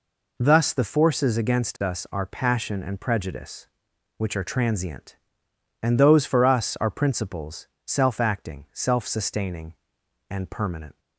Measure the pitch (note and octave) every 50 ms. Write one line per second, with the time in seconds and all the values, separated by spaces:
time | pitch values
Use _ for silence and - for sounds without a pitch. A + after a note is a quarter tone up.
0 | _ _ _ _ _ _ _ _ B2 C#3 D3+ E3 D#3 - - - A#2 - - D3
1 | D#3 E3 C#3+ - C#3+ B2+ G#2+ A2+ A2 A#2 B2 B2 A#2+ - - - G2+ F#2 F2+ -
2 | - - - G2 F#2+ - - - C3+ B2 B2 A#2 - - G#2 G2 D2 E2 G2 -
3 | - - A#2+ A2 F2+ F#2+ D2+ A1+ - - - - - _ _ _ _ _ _ _
4 | _ _ _ _ A2 G#2+ - G2+ F#2+ - - B2+ B2 A#2 A2 F#2 F2+ F2 D2 -
5 | _ - - _ _ _ _ _ _ _ _ _ _ _ _ _ - A#2 A#2+ A#2+
6 | C#3 D3 D#3 D#3 C#3 - - B2 B2 C3 C3 A#2+ - - - - - A2 - -
7 | D3 C#3+ C3 - A2 F#2+ - E2 D2+ D#2 D#2 - - _ _ _ _ - - -
8 | C3+ C3 - - A#2+ A2 G2+ - _ - D2 C#2 C#2+ _ _ - - C3 B2 B2
9 | - - - A2 G2+ - - A2 G2 F#2 F2+ D#2+ D#2+ D#2+ - _ _ _ _ _
10 | _ _ _ _ _ _ G2 F#2+ F#2 - - - G#2+ F#2 E2+ D#2+ D#2 C#2 - _
11 | _ _ _